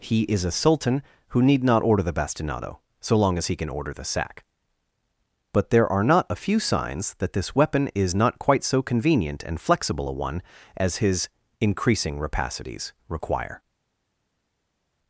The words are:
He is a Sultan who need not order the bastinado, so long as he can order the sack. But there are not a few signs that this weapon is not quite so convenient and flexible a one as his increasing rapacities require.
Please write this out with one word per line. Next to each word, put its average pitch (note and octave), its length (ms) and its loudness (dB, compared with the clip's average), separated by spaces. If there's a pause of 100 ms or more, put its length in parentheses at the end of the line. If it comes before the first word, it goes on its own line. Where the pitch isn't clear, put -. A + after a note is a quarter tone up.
He A2 220 0
is G2+ 200 0
a F2+ 80 -2
Sultan C#3+ 520 2 (240)
who B2 160 2
need C3+ 200 4
not A#2+ 200 4
order G#2 180 4
the E2+ 100 -2
bastinado, C#2+ 680 -6 (200)
so - 160 0
long G2 220 4
as E2 100 -4
he F2+ 80 -2
can D2+ 140 -6
order C#2+ 240 -8
the C#2+ 100 -14
sack. - 400 -6 (1080)
But G2+ 160 0
there A#2 180 4
are G2 160 0
not D#3+ 240 4
a F2 80 -6
few G#3+ 240 -2
signs D2+ 600 -4
that F#2 140 -4
this - 220 -4
weapon C#3+ 380 2
is F#2 220 0
not A2 240 2
quite - 240 2
so C3 180 0
convenient A2+ 600 0
and E2 180 -6
flexible - 480 -2
a C2+ 40 -6
one C#2 300 -6 (320)
as F#2 220 -2
his F#2+ 320 0 (320)
increasing G2+ 580 0
rapacities - 760 -6 (160)
require. C2 520 -6 (1500)